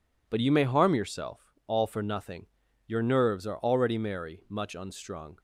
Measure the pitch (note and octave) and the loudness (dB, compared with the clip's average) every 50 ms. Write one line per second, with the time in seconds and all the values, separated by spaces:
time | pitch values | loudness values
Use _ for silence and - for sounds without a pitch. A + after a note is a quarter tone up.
0 | _ _ _ _ _ _ A2 A2+ A#2+ C3+ D3 D3+ C#3 B2 B2+ C#3+ F3 G3 E3 A#2 | _ _ _ _ _ _ -2 0 2 4 4 4 4 4 4 4 4 4 4 2
1 | G2 - - - D2+ B1+ - _ _ _ _ _ _ - A2 A2+ A2 G#2+ - A2 | 0 -4 -6 -8 -8 -10 -10 _ _ _ _ _ _ -2 2 2 2 0 -2 -4
2 | G#2 G#2 G#2 G2 - - F2+ E2+ F#2 _ _ _ _ _ _ _ _ - A2 A2+ | -4 -2 -4 -6 -6 -10 -14 -14 -14 _ _ _ _ _ _ _ _ -4 -2 0
3 | A2+ A#2+ C3 C3 B2 A#2 G#2 F#2 F#2+ G#2+ G2 - - A#2 B2+ B2+ B2 A#2 A#2 A2 | 2 2 4 4 4 4 2 0 -4 -8 -6 -2 0 2 2 4 4 2 2 0
4 | A2 G#2 G2 F2+ E2+ D#2+ D#2+ F2 _ _ G2+ G#2 G#2 G2+ - F2 F#2 F#2+ - - | -2 -2 -4 -6 -8 -10 -12 -16 _ _ -6 -6 -6 -6 -8 -12 -12 -12 -12 -14
5 | - - F#2+ E2 D#2 D2+ F2 _ | -12 -10 -10 -10 -10 -14 -16 _